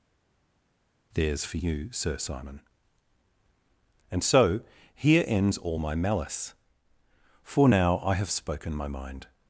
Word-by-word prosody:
There's 75 -3 -1
for - - -6
you, 80 -4 -4
Sir - - -3
Simon: 70 +2 -8 1.5
and - - -2
so - - +5 0.3
here 155 +5 +5
ends 100 -2 +1
all 80 -2 -5
my 75 -1 -4
malice; 90 0 -3 0.9
for 140 -2 +4
now 90 -5 +4
I 95 - 0
have 95 -1 -3
spoken 80 - -4
my 75 -1 -6
mind. 65 -1 -11
85 Hz, 120 wpm, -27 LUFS, 75-100 Hz, 1.5 s, so